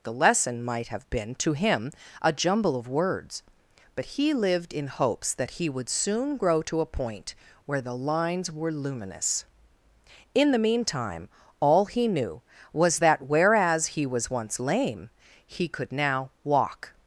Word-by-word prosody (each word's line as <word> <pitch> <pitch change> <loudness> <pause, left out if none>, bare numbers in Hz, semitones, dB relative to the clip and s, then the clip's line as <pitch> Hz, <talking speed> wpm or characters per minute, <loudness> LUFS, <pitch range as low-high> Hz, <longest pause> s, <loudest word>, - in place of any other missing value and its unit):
The 115 - -7
lesson 125 - +4
might 120 -1 -4
have 105 -3 -10
been 125 0 -5
to 160 +3 0
him 150 - +1 0.3
a 160 - +4
jumble 180 +1 +2
of 125 -1 -6
words, 160 +8 -2 0.5
but - - -8
he 295 +2 +2
lived 180 -8 0
in 150 -1 -5
hopes 130 - -1
that 130 -2 -4
he 170 -2 -3
would 130 -4 -7
soon 250 +8 0
grow 170 -8 +3
to 160 0 -3
a 160 - 0
point 115 - -8 0.3
where 140 -1 -2
the 125 -1 -8
lines 165 +6 -2
were 160 +1 -4
luminous. 135 - -3 0.9
In 285 +2 +5
the 245 - +3
meantime, 210 - -1 0.3
all 155 +7 +6
he 240 +3 0
knew 130 - -2 0.3
was 170 +1 +3
that 155 -4 +4
whereas 165 +1 +5
he 150 -2 -3
was 125 -2 -2
once 115 -3 -4
lame 205 - -2 0.3
he 180 - -4
could 135 -5 -7
now 130 -1 0
walk. 145 -2 0
150 Hz, 160 wpm, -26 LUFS, 125-180 Hz, 0.9 s, all